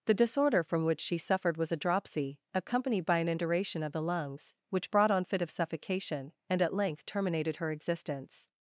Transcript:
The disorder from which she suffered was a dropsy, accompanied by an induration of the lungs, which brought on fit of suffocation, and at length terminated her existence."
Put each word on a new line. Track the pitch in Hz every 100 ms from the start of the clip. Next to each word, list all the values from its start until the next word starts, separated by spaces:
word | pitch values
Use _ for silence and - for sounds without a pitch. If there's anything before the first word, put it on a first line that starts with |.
The | -
disorder | 208 233 277 285 208
from | 165 165
which | 160 160
she | - 170
suffered | - 190 175 160
was | 160
a | 160
dropsy, | 180 185 - 160 139 143 _
accompanied | 185 - 247 254 208
by | 165 170
an | 165
induration | 165 165 175 202 165
of | 151
the | 160
lungs, | 160 175 143 139 - _ _
which | 185 -
brought | 208 214
on | 190
fit | 185 180
of | 170
suffocation, | - 165 156 - 190 - 147 135 _ _
and | 185
at | 175
length | 196 196 151
terminated | - 202 196 160 156 151
her | 160
existence." | 156 - 170 - 139 135 - - _